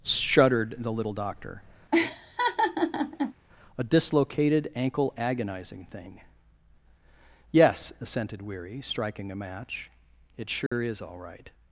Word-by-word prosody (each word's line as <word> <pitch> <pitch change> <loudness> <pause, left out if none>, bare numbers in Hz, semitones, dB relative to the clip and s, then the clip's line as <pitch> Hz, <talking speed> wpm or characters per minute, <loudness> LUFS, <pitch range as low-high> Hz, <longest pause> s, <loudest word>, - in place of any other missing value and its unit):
shuddered 120 -4 +5
the 120 -1 -4
Little 110 -1 -3
Doctor. 100 -1 -8 2.2
"A 125 - -3
dislocated 150 +1 +3
ankle 130 +2 0
agonizing 115 -6 -5
thing." - - -16 1.3
"Yes," - - +6
assented 105 - -6
Weary, 100 +4 -10
striking 105 -6 -5
a - - -11
match, 95 -1 -9 0.5
"it - - -11
sure 120 0 -2
is, 115 -4 -4
all 90 - -13
right." 85 -2 -16
115 Hz, 100 wpm, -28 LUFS, 100-130 Hz, 2.2 s, Yes